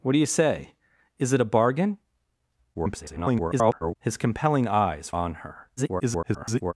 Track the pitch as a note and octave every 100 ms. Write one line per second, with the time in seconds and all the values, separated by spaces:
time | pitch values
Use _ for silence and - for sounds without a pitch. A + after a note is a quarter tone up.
0 | C3 C#3+ D3 - D#3 A2 - _ _ _
1 | _ _ B2+ C3 A2 A2+ A#2 C3+ G3+ G3+
2 | _ _ _ _ _ _ _ - D#2 -
3 | - - F2 A#2 E2 A2+ A2 - E2 E2+
4 | - - A#2+ A2 D#3 D3 A#2 G#2+ G2 D2+
5 | - F2 F2 E2 - - - - C3 F2+
6 | A#2+ F2 - G#2 - A#2+ F2+